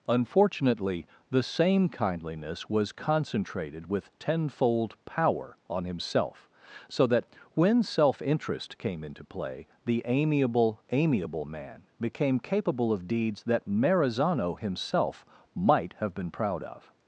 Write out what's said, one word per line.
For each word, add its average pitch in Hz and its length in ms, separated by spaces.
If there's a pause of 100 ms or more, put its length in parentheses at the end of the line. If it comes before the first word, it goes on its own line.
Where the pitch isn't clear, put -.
Unfortunately 120 960 (240)
the 127 140
same 190 440
kindliness 82 800
was 107 220
concentrated 92 960
with 95 320
tenfold 131 760 (100)
power 82 520 (100)
on 90 180
himself, 90 640 (400)
so - 180
that 117 200 (260)
when 208 300
self 147 380
interest - 560
came 87 260
into 76 220
play 69 420 (180)
the 117 200
amiable 123 880
amiable 95 540
man 78 420 (120)
became 131 400
capable 123 540
of 90 160
deeds 113 360
that 117 220
Marizano 127 920
himself 101 680 (280)
might 139 460
have 101 160
been 90 160
proud 95 320
of. - 300 (140)